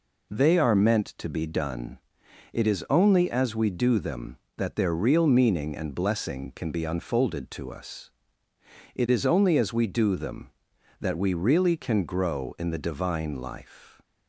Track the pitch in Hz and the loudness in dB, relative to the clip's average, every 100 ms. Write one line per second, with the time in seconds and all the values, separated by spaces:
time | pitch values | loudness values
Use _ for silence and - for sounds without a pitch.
0 | _ _ _ 107 147 175 131 101 107 113 | _ _ _ 0 2 4 4 4 6 4
1 | 101 - 85 78 80 82 71 62 58 - | 0 -8 -6 -4 -2 -2 -2 -4 -8 -10
2 | _ _ _ - - - 107 92 - 147 | _ _ _ -20 -8 -2 0 0 0 4
3 | 208 185 175 123 131 110 110 87 123 113 | 4 4 2 0 -2 0 -2 0 2 2
4 | 78 64 58 - _ - 92 - 90 82 | 0 -6 -8 -12 _ -6 -4 0 0 2
5 | 110 160 165 123 123 85 73 71 78 67 | 2 2 4 4 4 2 -2 -6 -6 -2
6 | 95 110 - 67 67 - 80 82 80 85 | -2 -2 -6 -6 -8 -6 -6 -4 -4 -4
7 | - 120 123 76 67 - 65 - - - | -2 -2 0 -4 -8 -10 -10 -12 -14 -16
8 | - _ _ _ _ _ _ - - - | -18 _ _ _ _ _ _ -20 -14 -4
9 | 120 120 127 180 196 151 110 113 113 117 | 0 2 2 4 4 2 2 0 0 2
10 | 107 90 71 57 - _ _ _ _ _ | 2 0 -4 -8 -14 _ _ _ _ _
11 | 95 82 98 87 98 160 185 170 - 107 | -4 0 0 0 2 2 2 0 0 0
12 | 82 90 90 71 64 - 85 80 80 73 | 0 -2 0 -2 -6 -4 -4 -2 -4 -4
13 | 90 82 78 67 64 55 - - - - | -2 -2 -4 -6 -8 -12 -16 -20 -20 -20
14 | _ _ | _ _